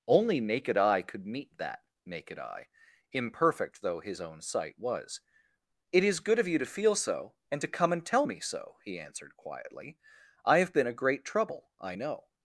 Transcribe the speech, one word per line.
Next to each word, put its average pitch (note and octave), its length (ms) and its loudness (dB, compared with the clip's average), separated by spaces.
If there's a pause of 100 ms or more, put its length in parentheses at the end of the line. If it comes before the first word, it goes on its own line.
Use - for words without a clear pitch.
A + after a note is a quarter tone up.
Only F#3+ 320 6
naked A2+ 380 0
eye G2 260 6
could G2 220 -12
meet B2 320 -10
that D#2 220 -6 (260)
naked E2+ 340 -12
eye, G#1 280 -12 (440)
imperfect B2 720 0
though F2 180 -2
his F2+ 200 -10
own D#2+ 220 -10
sight - 380 -6
was. G#2+ 420 -6 (720)
"It F3+ 120 6
is G3 160 2
good A3 200 2
of G#3 80 0
you E3 100 0
to C3 80 2
feel G#3 300 2
so, F#2 400 -4 (160)
and D3 100 -2
to D3+ 80 -2
come E3+ 240 2
and E3+ 140 -2
tell C4+ 200 4
me G#2 160 -4
so," - 460 -10
he F#2 140 -8
answered D2 380 -14
quietly. D2 600 -14 (480)
"I D3 140 6
have F3+ 160 0
been C3 120 4
a A#2+ 60 -2
great C3 320 0
trouble, - 540 -4
I F#2 160 -8
know." B2 320 -6 (180)